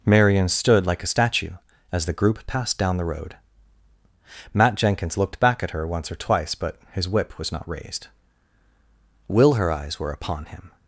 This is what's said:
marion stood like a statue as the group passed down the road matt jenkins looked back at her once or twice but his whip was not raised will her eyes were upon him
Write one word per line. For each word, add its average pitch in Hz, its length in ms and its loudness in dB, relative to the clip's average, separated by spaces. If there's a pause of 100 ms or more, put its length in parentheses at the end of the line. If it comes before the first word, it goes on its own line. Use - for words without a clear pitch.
marion 101 440 6
stood 101 360 4
like 90 180 -2
a - 40 -6
statue 117 440 -2 (400)
as 85 140 -2
the 87 80 -2
group 107 340 0
passed 127 300 -4
down 92 200 0
the 87 80 -2
road 80 300 -8 (1160)
matt 107 220 4
jenkins 98 420 0
looked 98 220 -2
back 123 220 2
at 92 100 -6
her 80 180 -4
once 85 240 -6
or - 40 -6
twice 82 400 -2
but - 240 -6 (140)
his - 160 -4
whip 98 300 -2
was - 120 -8
not - 160 -8
raised - 420 -12 (1200)
will 135 240 6
her 98 180 0
eyes 73 280 -6
were 73 120 -4
upon 76 360 -8
him - 240 -16 (160)